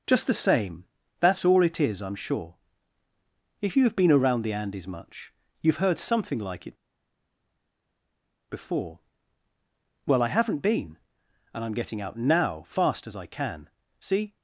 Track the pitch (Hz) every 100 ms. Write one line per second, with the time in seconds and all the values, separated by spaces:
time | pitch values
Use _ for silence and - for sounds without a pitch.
0 | - 254 - 196 196 143 98 85 - _
1 | _ _ 175 185 180 185 175 - 139 92
2 | 98 98 - 127 82 _ _ _ _ _
3 | _ _ _ _ _ _ 202 269 254 -
4 | 180 143 127 123 110 104 104 95 90 85
5 | - - - _ _ _ 160 151 190 165
6 | - 233 - 123 98 90 - - _ _
7 | _ _ _ _ _ _ _ _ _ _
8 | _ _ _ _ _ 110 - 165 90 80
9 | _ _ _ _ _ _ _ _ _ _
10 | - 131 120 165 233 151 185 220 82 78
11 | _ _ _ _ _ 113 113 110 117 107
12 | 98 117 123 170 127 80 - - 170 -
13 | - 95 87 - 131 80 76 _ _ _
14 | - 196 208 _